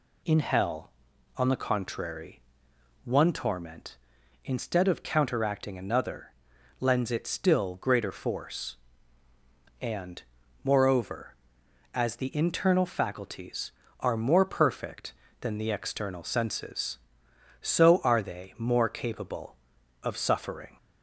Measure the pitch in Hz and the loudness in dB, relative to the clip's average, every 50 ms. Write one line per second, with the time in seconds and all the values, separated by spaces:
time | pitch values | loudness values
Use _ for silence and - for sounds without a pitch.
0 | _ _ _ _ _ - 160 160 151 - - 120 101 87 80 78 - - _ _ | _ _ _ _ _ 2 2 2 4 4 2 2 2 2 -2 -8 -10 -14 _ _
1 | _ _ _ _ _ _ _ - 127 131 131 - - - 110 101 95 - - - | _ _ _ _ _ _ _ 0 2 2 2 0 0 0 0 0 0 -6 -6 -6
2 | 90 82 82 80 80 - - - _ _ _ _ _ _ _ _ _ _ _ _ | -6 -6 -6 -8 -12 -14 -16 -20 _ _ _ _ _ _ _ _ _ _ _ _
3 | _ 120 123 139 156 175 165 - - 117 95 87 85 82 82 - - - - _ | _ 0 4 4 4 4 2 0 -2 -2 -2 -2 -6 -12 -14 -14 -16 -18 -20 _
4 | _ _ _ _ _ _ _ _ _ - 131 120 - - - 175 185 190 165 - | _ _ _ _ _ _ _ _ _ -4 -4 -4 -4 0 2 2 4 4 2 0
5 | - - - 156 147 123 127 113 110 104 101 - - 107 95 92 92 98 113 127 | -4 0 2 2 2 2 0 -2 0 -2 -2 -6 -8 -10 -10 -8 -4 0 0 0
6 | 123 92 80 - - - _ _ _ _ _ _ _ - _ _ 131 131 127 123 | 0 0 -8 -8 -12 -18 _ _ _ _ _ _ _ -20 _ _ 0 2 2 2
7 | 120 110 120 113 - - - - - 190 156 120 101 92 90 92 - 127 127 120 | 2 0 -2 -4 -4 -6 -10 0 2 4 4 4 2 -2 -6 -4 0 2 2 2
8 | 104 98 - - - 123 104 85 - - - - - - - _ _ - _ _ | 2 -2 -6 -4 -4 -4 -4 -4 -8 -10 -12 -10 -10 -12 -14 _ _ -20 _ _
9 | _ _ _ _ _ _ _ _ _ _ _ _ _ - _ _ 131 120 110 101 | _ _ _ _ _ _ _ _ _ _ _ _ _ -20 _ _ -6 -6 -4 -6
10 | 92 90 87 - - _ _ _ _ _ _ _ - 131 139 135 131 131 135 127 | -8 -10 -12 -14 -16 _ _ _ _ _ _ _ 0 2 4 4 6 4 4 2
11 | 107 - - - - - - _ _ _ _ _ _ _ _ _ _ _ - 123 | 0 -2 -10 -12 -12 -18 -20 _ _ _ _ _ _ _ _ _ _ _ -2 -2
12 | 120 120 - - 131 135 - 147 160 175 180 - - 190 180 185 185 180 - - | -2 -2 -2 -4 -6 -4 0 0 0 0 -2 0 2 2 4 4 2 0 0 -2
13 | 127 107 101 - 101 - - - 90 92 - - - - _ _ _ _ _ _ | -2 -2 -2 -8 -10 -12 -10 -12 -12 -12 -10 -10 -12 -12 _ _ _ _ _ _
14 | - 127 117 113 113 123 156 185 190 185 - - 160 131 - - - 82 80 - | -2 0 0 2 2 4 4 4 4 2 2 2 2 2 2 -2 -10 -10 -10 -12
15 | - - - _ - _ _ _ - 117 107 107 110 110 104 - - - - - | -16 -16 -16 _ -20 _ _ _ -4 -4 -2 -2 -2 -2 -2 -2 -4 -8 -6 -4
16 | 107 98 92 87 82 - - 123 117 110 - - - - - - - - - _ | -4 -4 -4 -6 -8 -2 0 0 0 0 -4 -6 -10 -8 -8 -8 -8 -8 -10 _
17 | _ _ _ _ _ _ _ _ _ - - _ - - - - 165 165 175 175 | _ _ _ _ _ _ _ _ _ -20 -20 _ -6 -4 4 6 8 8 8 6
18 | - 127 120 113 101 95 87 90 92 95 - - 113 123 120 123 117 110 - - | 4 2 2 2 2 -2 -8 -10 -12 -14 -8 -6 0 2 4 4 2 2 0 -4
19 | - 120 107 - 98 - 92 82 78 - - _ _ _ _ _ _ _ _ _ | -4 -4 -4 -6 -6 -6 -6 -8 -8 -12 -16 _ _ _ _ _ _ _ _ _
20 | - 120 104 - - - 113 - - - 90 78 - - - _ _ _ _ _ | -6 -6 -4 -2 2 2 2 2 0 -8 -8 -8 -12 -16 -20 _ _ _ _ _